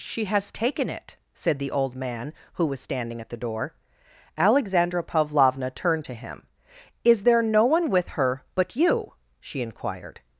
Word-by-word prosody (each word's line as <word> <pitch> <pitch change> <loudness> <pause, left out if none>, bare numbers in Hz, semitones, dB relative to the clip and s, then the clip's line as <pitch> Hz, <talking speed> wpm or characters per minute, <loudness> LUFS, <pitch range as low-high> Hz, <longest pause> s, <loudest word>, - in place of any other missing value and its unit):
'She 225 - -3
has 205 0 +2
taken 240 +6 -1
it,' - - -9
said 145 - 0
the 140 0 -3
old 135 -2 -2
man 130 +2 -6 0.2
who 170 - 0
was 135 -4 0
standing 120 -4 -2
at 115 - -14
the 120 - -8
door. 110 -2 -5 0.6
Alexandra 180 - +3
Pavlovna 140 -5 +2
turned 160 +3 -1
to 125 - -9
him. 115 - -12 0.6
'Is 235 -4 +5
there 235 -1 +6
no 220 0 +4
one 320 +3 +2
with 180 -1 0
her 130 -2 -1
but 185 +7 -1
you?' 335 +5 +1 0.3
she 135 - -5
inquired. 115 -2 -8
155 Hz, 165 wpm, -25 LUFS, 130-210 Hz, 0.6 s, there